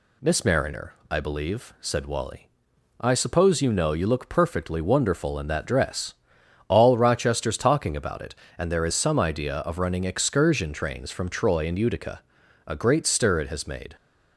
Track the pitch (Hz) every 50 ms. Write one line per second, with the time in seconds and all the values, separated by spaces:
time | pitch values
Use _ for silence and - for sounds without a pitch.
0 | _ _ _ _ 131 151 180 - - 104 85 78 71 76 71 - - - - _
1 | _ _ - 78 73 76 73 73 73 80 101 117 - - - _ - - - 80
2 | 67 69 73 69 67 - - - _ _ _ _ _ _ _ _ _ _ _ _
3 | - 120 127 - - 131 - 165 190 196 175 131 139 127 107 92 82 76 76 80
4 | 92 107 127 123 - _ - - 175 - - 85 82 - 80 82 78 90 123 147
5 | 131 98 85 - - 71 73 73 71 76 78 76 - - 117 135 110 - - -
6 | - - - _ _ _ _ _ _ _ _ _ _ _ 95 107 117 127 127 113
7 | 120 120 120 - - 120 113 - - 113 101 - - 123 147 143 - 92 73 76
8 | 71 65 - - - - - - - - _ - 85 82 85 82 82 82 - -
9 | - 156 156 135 92 82 80 80 73 71 69 76 - - 85 90 92 90 92 90
10 | 92 92 - - - - - 139 151 170 156 - 87 76 73 - - 76 65 64
11 | 67 - - - 92 87 - - - 110 87 80 78 82 87 95 110 117 - -
12 | - - - - _ _ _ _ _ _ _ _ _ - 80 76 - 117 143 165
13 | - - - - 127 104 90 80 71 73 80 73 - 80 69 64 60 - - _
14 | _ _ _ _ _ _ _